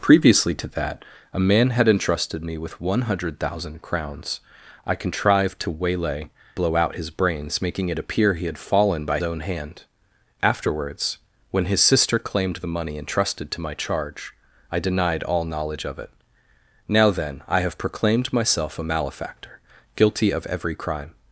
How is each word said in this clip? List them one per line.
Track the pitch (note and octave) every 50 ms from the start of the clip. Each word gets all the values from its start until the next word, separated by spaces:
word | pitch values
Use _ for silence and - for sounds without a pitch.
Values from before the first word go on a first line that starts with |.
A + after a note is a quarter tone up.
Previously | - - D3 E3 D#3 C3 G#2 - - F2 E2+
to | - - D2
that | - - C#2+ D2 - - - - - - _ _ -
a | F#2+
man | F#2 F#2+ G2+ A2 B2 C3
had | A#2 B2 A#2+
entrusted | A#2 G#2 F#2+ - - E2+ E2+ - - - D#2+ D#2
me | E2 E2
with | D#2+ D#2+ D#2+ - -
one | E2 F2+ G2 A#2+ B2+
hundred | G#2+ G2+ F2+ F2 E2+ D2+ -
thousand | D#2 D2 E2+ E2 E2+ E2+ D#2 D2+ -
crowns. | - - E2 D#2 D2 D2 D2+ - - - - _ _ - - - - - - _
I | - F#2+
contrived | - - F#2+ - - - G#2 G2+ G2 G2 F#2+ - _
to | - G2
waylay | D#2+ D#2 F2+ F2 F2+ F2+ E2+ D#2 C#2+ D2+ - - _ _ _ _ _
blow | - F2 E2 D#2+
out | E2 E2 - -
his | - D#2+ D#2+
brains, | - - F#2 F2+ E2 D2 D2 D2+ - -
making | F#2 F2+ - - F#2 F2
it | E2 -
appear | - - - - G#2+ G#2 F2+
he | D#2+ F2
had | E2 D2+
fallen | - - - - G2 G#2+ G#2 F2 D#2+ D#2
by | D2+ D#2 D#2 E2+
own | E2+ E2+ D#2
hand. | D2+ F#2 F2+ D#2+ D2 D2+ E2+ - - _ _ _ _ _ _ _ _ _ _ _ -
Afterwards, | G#2 B2 - - - D#2 D2+ D2 C#2+ C#2+ - - - - - _ _ _ _ _ _
when | - F#2+ F2+
his | F2+ G2 F#2+
sister | - - C3+ B2+ - - - A2+
claimed | - - - G2+ F#2+ F#2 E2+
the | - -
money | E2+ E2 E2+ E2 D#2+ D2+
entrusted | D2+ - - - G2+ G2 - - - D#2+ D2+
to | - -
my | E2 D#2 D2+
charge, | - - - F#2+ D#2 D2 D2 D2+ - - - - _ _ _ _ _ _ _
I | E2 F2+
denied | E2 F#2+ F2+ F#2 F2+ E2+ E2 D#2 -
all | - F2 E2+ E2
knowledge | E2 D#2+ D2+ D2+ D#2 D#2 D2 -
of | D2+ C#2 -
it. | A#1 - _ _ _ _ _ _ _ _ _ _ _ _ _ _ _ -
Now, | G#2 A2 A2 G#2+
then, | F2+ F2 D#2+ C#2+ C#2+ D2 -
I | - F2 F#2
have | F2+ F2+ -
proclaimed | - - F#2+ - - - G#2+ A2 A#2+ B2+ - -
myself | A#2+ A2+ - - - D#2 D2+ - -
a | D#2+
malefactor, | D#2+ D#2+ D#2+ D2 C#2+ - - - - - _ - - - - _ _ - - _ _ _
guilty | - G#2+ G#2+ - - A2 G2+
of | C#2+ E2 -
every | - F#2 E2+ - E2+ D#2+
crime. | - - - D#2 D2+ C#2+ D#2 - _ _ _